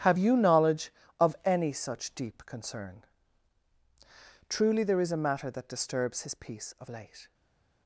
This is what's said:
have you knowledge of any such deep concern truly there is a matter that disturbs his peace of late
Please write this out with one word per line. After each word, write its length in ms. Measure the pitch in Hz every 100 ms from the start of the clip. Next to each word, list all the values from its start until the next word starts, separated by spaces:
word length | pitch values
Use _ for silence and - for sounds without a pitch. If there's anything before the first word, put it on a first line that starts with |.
have 180 | 190 175
you 200 | 202 254
knowledge 560 | 196 160 160 156 - _ _ _
of 160 | 170 -
any 300 | 190 180 160
such 420 | 135 - 117 -
deep 300 | - 120 -
concern 580 | - 120 - 117 98 95 _ _ _ _ _ _ _ _ _ _ - - - - _
truly 360 | - 214 220
there 160 | 202 185
is 100 | 175
a 60 | 165
matter 340 | 151 139 139
that 200 | 127 -
disturbs 520 | 127 - 131 123 -
his 140 | 131
peace 400 | - - 107 - -
of 120 | 131
late 400 | 113 101 - - _ _ _ _ _